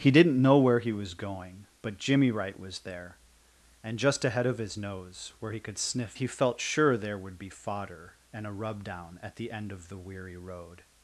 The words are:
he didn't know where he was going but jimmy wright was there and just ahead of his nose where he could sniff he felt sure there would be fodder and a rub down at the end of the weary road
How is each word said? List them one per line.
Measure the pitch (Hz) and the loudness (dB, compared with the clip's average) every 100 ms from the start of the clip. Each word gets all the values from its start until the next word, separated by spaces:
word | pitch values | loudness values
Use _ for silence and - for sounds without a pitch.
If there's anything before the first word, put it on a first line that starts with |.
he | 139 | 8
didn't | 139 175 131 | 8 8 6
know | 135 139 | 8 8
where | 127 120 | 8 4
he | 117 | 2
was | 104 98 | -4 -6
going | 87 101 95 92 92 101 _ | -8 -8 -8 -12 -18 -20 _
but | 110 98 | -10 -6
jimmy | - 139 131 | 2 4 4
wright | 107 98 98 | 2 -4 -8
was | 95 92 | -12 -12
there | 95 90 87 - _ _ _ _ _ _ | -12 -12 -14 -20 _ _ _ _ _ _
and | 110 113 | -8 2
just | 135 139 | 2 2
ahead | 131 120 123 | 0 2 0
of | 113 | -2
his | 107 | -6
nose | 107 101 95 92 92 - - | -6 -8 -8 -12 -16 -18 -10
where | 110 | -10
he | 107 | -8
could | - 101 | -10 -6
sniff | - 127 117 - | -4 -4 -6 -6
he | 127 | -6
felt | - 131 - | 0 0 0
sure | - - 147 120 | -2 4 4 4
there | 104 101 | -2 -8
would | 95 90 | -10 -12
be | 98 | -14
fodder | - - 101 95 85 87 _ _ | -10 -8 -6 -8 -12 -20 _ _
and | 110 107 | -12 -10
a | |
rub | 98 110 107 | -8 -8 -8
down | 101 90 85 87 | -10 -12 -14 -14
at | - - | -16 -10
the | 113 | -10
end | 110 104 | -8 -10
of | 98 85 | -12 -14
the | 95 | -14
weary | 90 95 92 90 | -12 -12 -12 -14
road | 92 90 85 87 _ _ | -14 -14 -14 -20 _ _